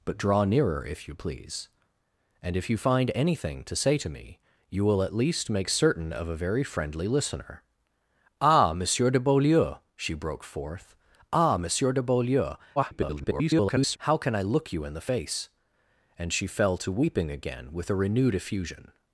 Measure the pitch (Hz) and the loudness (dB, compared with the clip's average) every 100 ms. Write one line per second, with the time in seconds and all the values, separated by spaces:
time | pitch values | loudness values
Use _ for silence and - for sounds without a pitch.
0 | - 85 101 101 101 123 117 71 67 - | -6 -2 2 4 4 4 2 0 -4 -10
1 | - - 85 69 - - - _ _ _ | -10 -8 -8 -8 -10 -12 -14 _ _ _
2 | _ _ _ _ 90 90 - 110 135 127 | _ _ _ _ -4 -4 -2 0 2 2
3 | 127 110 160 160 - 67 - - 135 147 | 2 2 0 0 -4 -8 -6 0 2 0
4 | - 65 58 - _ _ _ 92 104 98 | -2 -10 -14 -20 _ _ _ 0 2 4
5 | 95 107 143 - - 104 92 - 156 82 | 2 2 0 0 -2 -2 0 2 2 2
6 | 80 67 82 80 87 117 139 - 76 78 | -4 -4 -4 -2 -2 -2 -2 -2 -4 -4
7 | 95 143 - - - - _ _ _ _ | 0 0 -2 -8 -10 -18 _ _ _ _
8 | _ _ _ _ 143 160 92 85 90 - | _ _ _ _ 4 6 4 2 -2 2
9 | 123 131 127 139 147 165 82 - _ - | 4 4 4 4 6 4 2 -4 _ -10
10 | - 78 78 69 - 78 71 87 - _ | -6 -4 -4 -6 -8 -8 -8 -10 -14 _
11 | _ _ _ 156 165 95 85 - 131 131 | _ _ _ 2 4 2 0 0 2 2
12 | 123 123 123 131 73 - - - - - | 2 2 2 2 0 -6 -4 -2 -2 -2
13 | - 73 - - 156 160 98 - 135 - | -4 -2 -4 -2 2 2 2 2 0 -2
14 | - 151 131 107 98 147 - 85 73 78 | 0 0 0 -2 0 0 -2 -6 -6 -8
15 | - 123 73 - - _ _ _ _ _ | -4 -4 -4 -8 -10 _ _ _ _ _
16 | _ - 85 - 98 - 101 90 - 95 | _ -8 -4 -4 -4 2 2 2 -2 0
17 | 160 107 80 71 76 64 71 82 87 98 | 0 0 -2 -4 -8 -10 -10 -8 -2 0
18 | 98 113 131 92 - 101 82 78 - _ | 2 2 2 0 -2 -6 -6 -10 -20 _
19 | _ | _